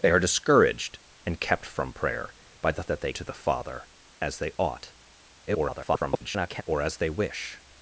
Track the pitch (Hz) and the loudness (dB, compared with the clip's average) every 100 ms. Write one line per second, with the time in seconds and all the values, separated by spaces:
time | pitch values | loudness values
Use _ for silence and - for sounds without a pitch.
0 | - 90 90 - - 139 73 57 - - | 8 6 4 0 6 6 6 4 -8 -12
1 | - - - 85 - 87 - - 67 - | -20 -10 -6 -4 0 0 -2 -4 -4 -2
2 | 69 58 - - - - 80 78 - 73 | -2 -2 -10 -14 -20 -2 -2 0 -4 -2
3 | 69 67 71 - - 64 64 64 - - | -4 -4 -10 -4 -2 -2 -4 -10 -14 -20
4 | - - 76 - 76 - 85 62 - - | -20 -6 -6 -4 -6 0 -2 -2 -14 -20
5 | - - - - - 92 73 - - 80 | -20 -20 -20 -16 -4 0 0 -2 -2 0
6 | 71 67 - 98 87 - - 76 73 - | 0 -4 -6 -4 -4 -6 -2 0 0 0
7 | 82 80 101 - - - - - | -2 0 -4 -4 -12 -14 -20 -20